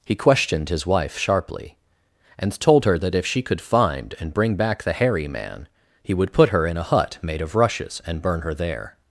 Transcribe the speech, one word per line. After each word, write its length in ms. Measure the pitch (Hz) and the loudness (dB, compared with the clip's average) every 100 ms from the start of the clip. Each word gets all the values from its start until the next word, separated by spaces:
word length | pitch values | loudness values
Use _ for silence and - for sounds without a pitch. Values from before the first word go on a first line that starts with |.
He 120 | - | -2
questioned 540 | 104 147 135 - 80 78 | 4 4 4 2 -2 -2
his 160 | 82 | -4
wife 320 | 87 92 73 - | 0 0 0 -6
sharply, 600 | - 98 - 50 - _ _ _ _ _ _ - | 0 0 -2 -14 -14 _ _ _ _ _ _ -6
and 220 | 101 - | -4 2
told 260 | - 147 | 6 6
her 120 | 107 85 | 6 0
that 160 | 95 | 0
if 100 | 90 | -2
she 160 | - 127 | -2 -4
could 200 | 127 82 | -4 -6
find 540 | - 117 101 67 55 - | 0 2 2 0 -10 -10
and 140 | 80 | -4
bring 220 | 90 110 | 0 0
back 280 | 92 110 104 | 0 -2 -2
the 100 | - | -4
hairy 340 | - 127 92 71 | 0 0 0 -4
man 400 | 60 50 50 71 _ _ _ | -8 -10 -12 -16 _ _ _
he 100 | - | -4
would 200 | 92 95 | 0 2
put 160 | - 156 | 6 6
her 160 | 90 | 4
in 120 | 80 85 | 0 -2
a 60 | |
hut 340 | 82 131 - - | 0 0 0 -6
made 200 | 82 80 | -6 -6
of 140 | 80 | -2
rushes 460 | 110 117 - - - | 2 2 0 -10 -12
and 160 | - 85 | -8 -4
burn 200 | 92 87 | -2 -2
her 120 | 82 | -4
there. 440 | 73 85 64 50 _ _ | -4 -4 -4 -10 _ _